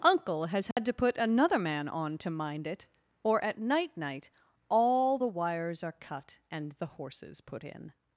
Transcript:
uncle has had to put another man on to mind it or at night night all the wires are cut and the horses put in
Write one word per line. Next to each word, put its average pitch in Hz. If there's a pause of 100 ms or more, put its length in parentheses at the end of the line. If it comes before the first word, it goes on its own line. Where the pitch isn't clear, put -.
uncle 190
has 196
had -
to 233
put 247
another 233
man 151
on 156
to 170
mind 151
it 170 (360)
or 220
at 214
night 285
night 139 (360)
all 254
the 254
wires 170
are 165
cut - (140)
and 147
the 165
horses -
put -
in - (240)